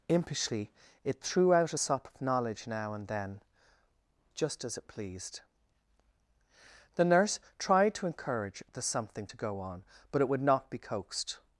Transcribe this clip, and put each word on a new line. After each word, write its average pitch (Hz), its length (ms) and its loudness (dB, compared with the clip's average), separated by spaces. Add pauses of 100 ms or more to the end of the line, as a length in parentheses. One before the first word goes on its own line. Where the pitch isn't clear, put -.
Impishly, 135 600 0 (320)
it 135 180 -2
threw 180 320 4
out 170 200 4
a 156 40 -4
sop 139 380 -2
of - 80 -16
knowledge 127 460 -2
now 107 260 -4
and 104 140 -8
then, 101 340 -4 (920)
just - 300 -4
as 117 120 -6
it - 100 -14
pleased. 92 540 -10 (1500)
The 175 100 4
nurse 175 340 6 (200)
tried 202 360 4
to - 120 -6
encourage 117 560 -4 (100)
the 131 80 -8
Something 110 460 -4
to - 120 -14
go 104 240 -6
on, 92 240 -8 (280)
but 143 100 2
it 127 60 4
would 131 140 0
not 135 280 2
be 123 80 -8
coaxed. - 640 -8 (200)